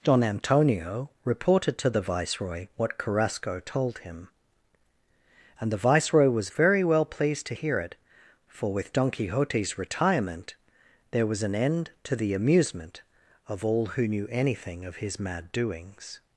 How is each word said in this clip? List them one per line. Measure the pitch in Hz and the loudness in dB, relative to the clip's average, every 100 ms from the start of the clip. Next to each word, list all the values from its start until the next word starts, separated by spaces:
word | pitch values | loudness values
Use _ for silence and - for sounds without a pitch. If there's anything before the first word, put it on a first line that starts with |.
Don | - 127 | 4 4
Antonio | 113 104 - 139 151 98 85 110 139 _ | 4 -2 2 4 4 2 -4 -8 -10 _
reported | - 117 - 185 - 131 | -4 0 2 2 2 0
to | 131 | 0
the | 110 | 0
viceroy | 95 90 87 - 95 85 92 | 0 -2 -2 -6 -6 -8 -10
what | - 113 - | -4 -4 -2
Carrasco | - 104 107 - - 90 | -2 0 0 -2 -8 -8
told | - 139 131 - | -4 -2 -2 -4
him, | 90 82 90 _ _ _ _ _ _ _ _ _ _ _ _ _ | -14 -16 -18 _ _ _ _ _ _ _ _ _ _ _ _ _
and | 113 | -4
the | 104 | 0
viceroy | 123 151 - 160 139 | 4 4 6 6 6
was | 117 95 | 4 -2
very | - 170 196 | 2 4 4
well | 175 156 | 4 4
pleased | 151 - 147 147 - | 2 0 -2 -2 -6
to | |
hear | 120 156 113 | -6 -2 -2
it, | 85 - _ _ - _ _ | -4 -12 _ _ -20 _ _
for | - 110 | -6 -4
with | 98 - | -2 -2
Don | - 131 | 0 0
Quixote's | - 98 113 143 117 98 - | -2 -4 -2 0 0 -2 -6
retirement | 92 - 180 170 92 85 - - _ _ _ _ _ | -8 0 2 2 -2 -6 -12 -20 _ _ _ _ _
there | 120 110 | 0 0
was | 104 | 0
an | 107 104 | -2 0
end | 131 165 160 _ | 0 0 -4 _
to | - | -6
the | 120 107 | -2 0
amusement | 95 117 175 151 92 82 - _ _ _ _ - | 0 4 4 4 -4 -14 -18 _ _ _ _ -10
of | 101 | -4
all | 110 113 107 | 0 0 0
who | - 113 | -2 0
knew | 107 104 | -2 -4
anything | 120 135 113 - 87 | -2 -2 -2 -8 -10
of | 90 - | -12 -8
his | 104 95 | -8 -6
mad | 95 87 82 | -6 -6 -6
doings. | 117 117 82 90 101 - - _ | -4 -2 -4 -12 -18 -18 -18 _